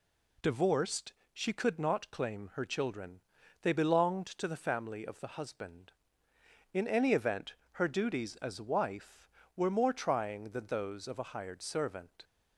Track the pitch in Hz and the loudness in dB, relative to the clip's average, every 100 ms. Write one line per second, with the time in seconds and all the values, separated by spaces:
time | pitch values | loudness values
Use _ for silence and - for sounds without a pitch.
0 | _ _ _ - 165 120 185 139 185 - | _ _ _ -2 -2 2 4 4 2 -4
1 | - _ _ - - - - 160 151 208 | -8 _ _ -4 -4 2 0 2 0 0
2 | - - 123 104 101 - 123 - 135 104 | -2 -2 -2 -2 -8 -6 -4 0 -2 -2
3 | 92 92 _ _ - _ 175 160 156 170 | -12 -14 _ _ -20 _ 0 4 6 6
4 | 175 190 185 - 180 156 - 120 113 107 | 6 2 -6 -6 -6 -4 -2 -2 -2 -8
5 | - - 127 - 143 - 95 85 92 _ | -8 -10 -10 -8 -10 -8 -12 -12 -20 _
6 | _ _ _ _ _ - _ 185 226 220 | _ _ _ _ _ -20 _ -2 2 4
7 | 262 170 113 98 - - _ - 175 139 | 6 4 4 0 -6 -18 _ -2 0 2
8 | 226 156 110 - 127 90 110 170 143 101 | 0 -2 -4 -6 -8 -8 -2 0 0 -4
9 | - - - - - - 180 202 254 254 | -14 -20 -20 -20 -18 0 2 4 2 2
10 | - 127 104 104 107 120 107 113 98 101 | 2 2 2 -4 -6 -6 -2 -2 -2 -6
11 | 113 120 120 113 95 92 - 156 139 92 | -8 -8 -8 -8 -8 -10 -6 -2 -2 -4
12 | - - - _ _ | -12 -20 -20 _ _